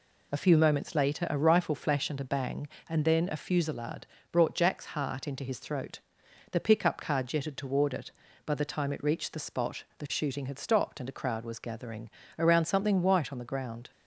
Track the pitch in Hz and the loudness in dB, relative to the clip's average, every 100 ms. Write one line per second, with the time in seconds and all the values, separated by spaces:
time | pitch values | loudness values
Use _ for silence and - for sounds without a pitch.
0 | _ _ _ 151 185 160 156 143 - 156 | _ _ _ 0 4 6 6 2 0 0
1 | 139 143 175 143 156 170 175 147 - 143 | 0 -2 -2 2 4 4 2 -2 0 0
2 | - 139 131 139 123 - 143 - - 160 | -2 -6 -2 -2 -2 -6 -10 -14 -4 0
3 | 151 160 175 - - 180 156 123 117 - | 2 2 0 -4 0 0 0 -4 -8 -10
4 | - - _ 175 165 - 175 - - 156 | -14 -20 _ 2 4 4 0 0 -8 -4
5 | 143 135 - 135 127 127 - 143 - - | -4 -4 -6 -6 -6 -6 -6 -6 -6 -12
6 | _ _ _ - _ 170 - 214 170 - | _ _ _ -20 _ -2 4 6 4 0
7 | - 139 127 151 147 135 135 139 143 131 | -2 -2 0 -4 -4 -8 -2 0 0 -2
8 | - _ - - - 139 147 - 143 143 | -10 _ -20 -14 -6 -2 -2 -2 -2 0
9 | 147 170 - 127 - 135 120 - - _ | 0 0 -4 -8 -6 -2 -2 -4 -16 _
10 | 147 - 147 143 135 135 - 220 - - | -6 -2 -2 -2 -6 -8 2 2 2 -4
11 | 127 - 131 113 117 113 120 117 117 110 | -8 -4 -4 -2 -6 -8 -8 -8 -8 -8
12 | 113 - - - 165 170 160 196 202 196 | -10 -16 -18 0 4 4 4 2 2 2
13 | 180 190 135 127 120 135 127 117 120 _ | 4 2 0 -6 -4 -4 -4 -8 -12 _